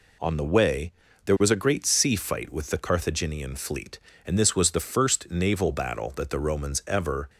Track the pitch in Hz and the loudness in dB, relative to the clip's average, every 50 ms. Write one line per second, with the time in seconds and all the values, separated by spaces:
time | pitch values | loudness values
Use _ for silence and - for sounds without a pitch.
0 | _ _ _ _ - 82 80 76 73 76 87 113 107 82 67 69 78 85 _ _ | _ _ _ _ -4 -2 0 0 0 4 4 4 4 4 2 -2 -4 -8 _ _
1 | _ _ _ _ _ - 98 - 101 101 113 98 - 139 143 - - - - - | _ _ _ _ _ 2 4 4 6 4 4 2 2 0 0 2 0 0 2 2
2 | - 147 113 92 - - - - - - - 80 78 - - - - - 90 87 | 2 2 0 0 -2 -4 -6 -6 -6 -8 -8 -8 -4 -4 -6 -6 0 0 0 0
3 | - 87 78 - 87 78 76 76 69 65 65 65 - - 76 62 50 - - - | 0 -2 -2 -2 -4 -4 -4 -6 -8 -8 -8 -8 -6 -6 -6 -8 -8 -12 -18 -20
4 | _ - - - _ - 90 104 107 - - 95 87 - - 82 - - - 120 | _ -20 -20 -16 _ -2 2 2 2 2 4 4 2 4 2 0 -4 0 2 2
5 | 131 127 - - - - 85 87 92 98 104 95 95 78 69 69 67 62 58 55 | 2 2 2 -2 -2 -4 -2 0 2 2 2 2 2 0 0 -2 -4 -4 -4 -6
6 | 55 57 - - - 65 - 69 71 76 78 76 71 71 71 - - - 101 101 | -8 -8 -6 -6 -4 -2 -2 -2 0 0 0 -2 -2 -4 -4 -6 -4 -2 -2 -2
7 | 87 76 67 69 71 - _ | 0 -2 -4 -4 -6 -8 _